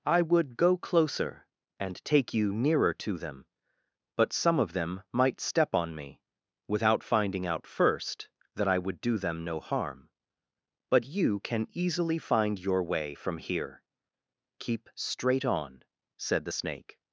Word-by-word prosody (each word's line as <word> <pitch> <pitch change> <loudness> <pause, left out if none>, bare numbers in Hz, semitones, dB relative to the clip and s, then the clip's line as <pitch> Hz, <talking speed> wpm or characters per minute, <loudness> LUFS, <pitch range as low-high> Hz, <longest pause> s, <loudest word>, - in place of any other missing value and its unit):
"I 175 0 +5
would 165 -7 +2
go 180 +1 +5
closer, 165 -3 0 0.3
and 95 -2 -6
take 145 -5 +3
you 105 -3 +1
nearer 145 +9 +3
to 100 -5 -4
them, 75 -6 -9 0.7
but - - +3
some 170 -3 +3
of 100 -10 +1
them 90 +1 -3
might 130 +1 +2
step - - +2
on 85 -1 0
me, 70 -3 -12 0.5
without 110 +1 +3
finding 95 -4 +1
out 85 -2 -3
first, - - 0 0.3
that 105 - 0
I 95 -1 +4
would 95 +1 -5
do 120 -2 0
them 85 -3 -3
no 85 -1 -4
harm. 65 -3 -4 0.8
But - - +5
you 140 - 0
can 110 0 -2
easily 175 -2 0
find 105 -9 +1
your 95 0 +1
way 75 -3 -2
from 85 +3 -5
here. - - -5 0.8
Keep 115 -1 -4
straight 130 +2 0
on," 70 - -2 0.3
said - - -1
the - - -5
snake. - - -6
105 Hz, 155 wpm, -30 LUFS, 85-135 Hz, 0.8 s, I